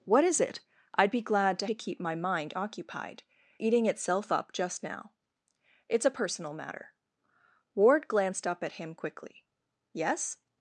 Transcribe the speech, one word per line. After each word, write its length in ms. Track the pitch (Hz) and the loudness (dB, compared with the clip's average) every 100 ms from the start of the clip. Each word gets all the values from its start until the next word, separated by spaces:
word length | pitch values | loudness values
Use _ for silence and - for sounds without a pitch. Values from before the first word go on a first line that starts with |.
"What 180 | - 233 | 6 6
is 180 | 349 330 | 6 2
it? 200 | - - _ _ _ | 0 -2 _ _ _
I'd 160 | - 202 | 2 2
be 100 | 240 | 2
glad 380 | 220 208 196 185 | 0 2 2 0
to 80 | 202 | -4
to 80 | |
keep 240 | 220 - - | -4 -6 -6
my 160 | 175 | -6
mind 380 | 165 180 175 151 | -4 -2 -2 -4
occupied. 680 | 185 208 - - - - - _ _ _ _ | -6 -6 -8 -10 -10 -10 -14 _ _ _ _
Eating 260 | 220 240 220 | 2 4 4
itself 440 | 208 - 185 208 | 0 0 -2 0
up 220 | 156 - | -2 -2
just 300 | - 180 - | -4 -4 -4
now." 300 | - - - _ _ _ _ _ _ _ - | -10 -10 -14 _ _ _ _ _ _ _ -2
"It's 160 | 226 | 2
a 60 | 262 | 2
personal 420 | 262 190 - 156 | 0 -4 -4 -8
matter." 400 | 151 139 - - _ _ _ _ _ _ _ _ | -8 -10 -12 -16 _ _ _ _ _ _ _ _
Ward 340 | - 214 302 - | 4 6 6 2
glanced 380 | 214 190 190 | 0 0 -2
up 180 | 180 175 | -4 -4
at 100 | 160 | -6
him 200 | - 165 | -8 -12
quickly. 540 | 165 156 - - - _ _ _ _ _ | -8 -10 -10 -20 -20 _ _ _ _ _
"Yes?" 460 | 175 160 330 - - _ _ | -4 -2 -2 -4 -10 _ _